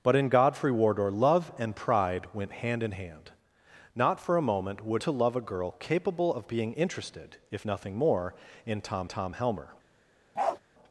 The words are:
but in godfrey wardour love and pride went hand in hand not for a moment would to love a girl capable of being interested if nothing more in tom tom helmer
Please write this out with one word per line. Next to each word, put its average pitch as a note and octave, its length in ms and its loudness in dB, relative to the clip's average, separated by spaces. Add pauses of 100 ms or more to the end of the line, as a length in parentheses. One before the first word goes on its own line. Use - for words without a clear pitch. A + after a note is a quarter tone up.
but B2+ 120 6
in C#3 140 4
godfrey C3+ 420 4
wardour G#2+ 400 2
love D3 460 4
and A2 180 -4
pride F#2 580 0
went G2+ 180 -6
hand A#2+ 320 -4
in A2 80 -4
hand F2 400 -12 (640)
not D3 240 2
for F3 180 2
a E3+ 40 4
moment G2+ 440 -2
would A2 180 0
to D#3+ 140 -2
love A#2+ 240 2
a B2 60 -2
girl F2+ 300 -4
capable F3 640 -2
of A2+ 140 -6
being A#2 260 -2
interested - 640 -6 (140)
if G#2+ 160 -8
nothing G2 300 -4
more G#2 400 0 (300)
in G#2+ 160 -4
tom F#2 280 -6
tom F#2 280 -6
helmer F#2+ 400 -4 (1160)